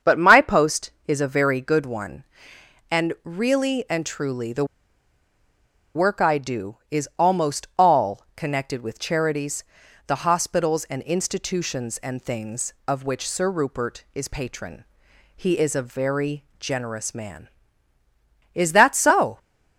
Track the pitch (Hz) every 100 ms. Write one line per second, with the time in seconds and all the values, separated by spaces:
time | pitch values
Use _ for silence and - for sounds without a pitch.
0 | - 147 180 240 294 180 151 - - _
1 | - 143 139 143 139 131 127 156 131 113
2 | 101 67 - _ - - - _ _ 165
3 | 165 - 165 175 240 269 269 262 - 165
4 | 156 - 139 127 117 120 143 _ _ _
5 | _ _ _ _ _ _ _ _ _ 156
6 | 190 - 170 147 131 120 95 - _ 151
7 | 139 - 175 185 151 - - - 185 143
8 | 101 101 _ - 151 139 131 127 113 -
9 | - 160 160 147 143 - _ _ - _
10 | - 139 170 175 - 180 160 156 - 131
11 | 131 180 - 190 - 180 165 135 117 -
12 | 131 127 - 117 110 113 - _ - 139
13 | 135 127 - - 185 175 139 - 120 -
14 | _ - 135 143 123 - 95 80 - _
15 | _ _ _ - 185 175 156 143 123 -
16 | 135 139 143 147 _ _ - 131 120 110
17 | - 113 107 78 - _ _ _ _ _
18 | _ _ _ _ _ - 175 190 254 -
19 | 294 370 131 104 _ _ _